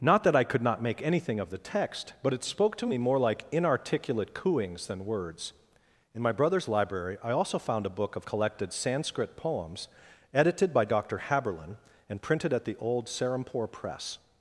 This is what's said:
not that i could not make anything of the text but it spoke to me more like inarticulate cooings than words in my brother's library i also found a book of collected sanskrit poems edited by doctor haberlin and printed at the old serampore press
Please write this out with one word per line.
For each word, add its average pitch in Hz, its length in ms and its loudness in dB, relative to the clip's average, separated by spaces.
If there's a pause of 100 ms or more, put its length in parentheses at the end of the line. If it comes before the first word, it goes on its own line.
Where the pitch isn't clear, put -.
not 180 200 6
that 165 120 6
i 131 80 8
could 120 200 0
not 117 180 2
make 117 220 -2
anything 147 360 0
of 90 120 -4
the 92 80 -8
text - 540 -4 (100)
but 139 100 2
it 127 100 -4
spoke 214 340 2
to 151 100 -4
me 135 100 0
more 123 220 4
like 113 320 2
inarticulate 143 840 0
cooings 104 540 -2
than 95 180 -6
words 92 480 -6 (640)
in 113 80 -4
my 117 80 4
brother's 170 360 2
library 98 560 0
i 117 60 -2
also 165 300 0
found 110 260 0
a 95 140 -4
book 101 160 -2
of - 120 -6
collected 107 480 -2
sanskrit 131 640 -2
poems 95 540 -6 (440)
edited 170 400 4
by 117 120 6
doctor 104 440 -2
haberlin 101 480 -2 (320)
and 101 140 -6
printed 156 300 0
at 117 100 0
the 110 140 -6
old 117 320 -4
serampore 127 640 -4
press - 480 -10 (220)